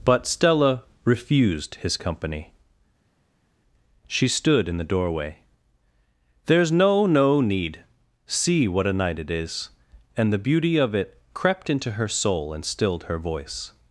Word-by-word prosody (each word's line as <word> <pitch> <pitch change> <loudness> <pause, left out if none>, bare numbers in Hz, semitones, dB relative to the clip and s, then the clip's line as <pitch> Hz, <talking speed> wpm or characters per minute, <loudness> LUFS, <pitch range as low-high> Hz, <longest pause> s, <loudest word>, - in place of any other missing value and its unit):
But 125 -1 +4
Stella 145 -6 +3 0.2
refused 120 - +1
his - - -2
company. 75 -1 -7 1.5
She 130 - +1
stood 145 - +2
in 85 - -4
the 85 +2 -6
doorway. 85 -5 -2 1.1
"There's 165 +1 +4
no 200 +4 +5
no 140 -4 +5
need! 90 - -2 0.4
See 165 -9 +2
what 95 +1 -1
a 100 - +1
night 90 -4 -2
it 80 0 -9
is!" 80 -1 -5 0.4
and 110 -2 +1
the 105 +1 -2
beauty 165 +3 +2
of 130 -7 +2
it 95 - -4
crept 185 -1 -1
into 135 -5 -2
her 110 0 -3
soul 95 -8 -1
and 75 0 -10
stilled 95 -6 -2
her 85 - -5
voice. 80 -2 -7
110 Hz, 140 wpm, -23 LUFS, -, 1.5 s, no